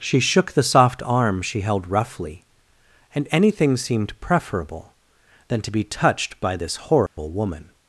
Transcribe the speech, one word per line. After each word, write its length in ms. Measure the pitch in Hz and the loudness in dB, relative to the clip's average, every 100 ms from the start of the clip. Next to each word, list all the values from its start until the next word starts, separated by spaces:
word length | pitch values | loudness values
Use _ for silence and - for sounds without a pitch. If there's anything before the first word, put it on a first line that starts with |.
She 160 | - 139 | 2 2
shook 340 | 131 190 185 | 4 2 2
the 100 | - | 0
soft 400 | 123 139 123 - | 4 6 4 2
arm 380 | - 123 117 95 | -2 0 2 0
she 180 | 90 110 | -4 -4
held 260 | 101 101 87 | -2 -2 0
roughly, 560 | 101 117 - 80 78 _ _ _ _ _ _ _ | -2 -2 -8 -10 -12 _ _ _ _ _ _ _
and 140 | 147 139 | -6 -2
anything 480 | 160 208 - 151 123 | 2 2 4 2 2
seemed 420 | - 117 104 - | 0 -2 -2 -8
preferable 760 | - 175 - 98 80 80 - _ _ _ _ _ _ | 0 0 0 -6 -6 -12 -16 _ _ _ _ _ _
than 100 | 117 | -4
to 100 | 104 | -2
be 140 | 107 | -2
touched 560 | 104 - 160 - - - | -4 0 0 0 -8 -4
by 160 | 92 92 | -4 -4
this 200 | 82 - - | -6 -10 0
horrible 420 | 156 95 - 76 | 2 2 -4 -8
woman. 420 | 90 104 76 78 _ | -4 -4 -6 -14 _